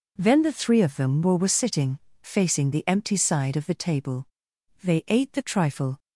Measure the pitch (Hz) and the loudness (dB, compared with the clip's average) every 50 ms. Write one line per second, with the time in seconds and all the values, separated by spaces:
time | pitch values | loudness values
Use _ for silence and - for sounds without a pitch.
0 | _ _ _ - 175 214 262 302 311 320 262 - - - 233 233 196 143 - - | _ _ _ -2 2 4 4 4 4 2 -2 -4 0 2 4 4 4 2 0 0
1 | 135 131 135 151 165 185 185 170 185 190 - - 254 220 - 156 139 131 135 - | 0 0 0 2 2 2 2 2 0 0 0 0 -2 -2 0 0 -2 -2 -2 -6
2 | - - - _ - - - 208 190 165 - - 143 139 139 156 - - 185 202 | -10 -20 -20 _ -20 -4 0 0 0 0 0 0 0 0 -2 -2 -2 0 -2 -2
3 | - - 208 180 - - 175 147 135 135 143 151 147 - 170 _ - 175 156 139 | 0 -2 -2 -2 0 0 0 0 0 -2 -2 -4 -4 -4 -6 _ -2 -2 -2 -2
4 | - 135 127 127 135 _ _ _ _ _ _ _ _ _ _ _ - 180 165 160 | -2 -4 -8 -8 -8 _ _ _ _ _ _ _ _ _ _ _ -2 0 0 0
5 | - - 214 247 269 - - 285 - - - 202 165 143 - - 139 131 135 _ | 0 0 0 0 0 0 -6 -8 -8 -4 -2 0 0 0 -2 -4 -6 -6 -6 _
6 | _ _ _ | _ _ _